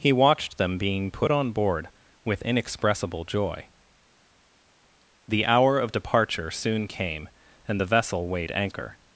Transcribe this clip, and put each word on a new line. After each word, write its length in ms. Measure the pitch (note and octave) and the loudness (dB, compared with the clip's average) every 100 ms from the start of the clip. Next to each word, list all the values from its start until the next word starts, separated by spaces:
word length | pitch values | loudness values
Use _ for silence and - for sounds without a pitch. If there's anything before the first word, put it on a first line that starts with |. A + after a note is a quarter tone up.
He 100 | D3 | 4
watched 460 | B2+ C3+ D3+ - - | 6 6 4 -2 -2
them 220 | F#2 F#2 | -2 0
being 320 | G2 F#2+ G2 | -2 -2 -4
put 180 | - D3+ | -2 0
on 220 | D3 C3 | 0 0
board 360 | G#2+ G#2 E2 D#2+ _ _ _ | 0 0 0 -6 _ _ _
with 160 | - G2 | -4 -4
inexpressible 800 | A2+ B2 - - G#2+ G#2 F2+ E2 | 0 -2 -2 -2 0 0 -2 -6
joy; 440 | E2 G#2 F#2+ E2 - _ _ _ _ _ _ _ _ _ _ _ _ _ _ _ - | -4 -2 -2 -6 -14 _ _ _ _ _ _ _ _ _ _ _ _ _ _ _ -4
the 180 | G#2+ | -2
hour 360 | G#2+ A#2+ C3 C#3 | 4 4 6 2
of 100 | A#2+ | 0
departure 600 | - - A#2 A2 - D#2+ | -4 2 2 2 -2 -6
soon 340 | - A2+ A2 G#2 | -4 -2 -2 -4
came, 420 | - F#2 D#2 - _ _ _ - | -4 -6 -6 -12 _ _ _ -6
and 160 | G2+ | -2
the 60 | F#2 | 4
vessel 420 | A#2 - F2+ F2 | 2 2 -4 -2
weighed 220 | F2+ E2 | -4 -4
anchor. 480 | - G2 - B1 - _ | -4 -4 -6 -14 -16 _